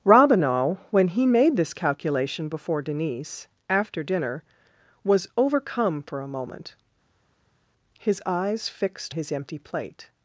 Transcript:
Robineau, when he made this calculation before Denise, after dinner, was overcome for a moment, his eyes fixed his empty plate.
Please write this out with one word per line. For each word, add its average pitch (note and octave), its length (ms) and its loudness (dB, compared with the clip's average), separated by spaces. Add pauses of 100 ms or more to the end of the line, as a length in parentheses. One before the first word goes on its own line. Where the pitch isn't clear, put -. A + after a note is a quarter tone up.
Robineau, F#3+ 760 6 (100)
when F#3 200 4
he A#3 180 0
made B3+ 300 4
this E3+ 180 -2
calculation D3 760 -2
before D#3 320 -4
Denise, D3 680 -8 (220)
after G3 320 -2
dinner, D3+ 400 -4 (640)
was G3 240 2 (100)
overcome A#3+ 640 0
for C#3 200 -10
a C#3 60 -10
moment, C3+ 480 -10 (1200)
his G3+ 280 -2
eyes G3 420 -4
fixed - 460 -6
his D3+ 200 -6
empty C#3+ 240 -8
plate. - 540 -12 (140)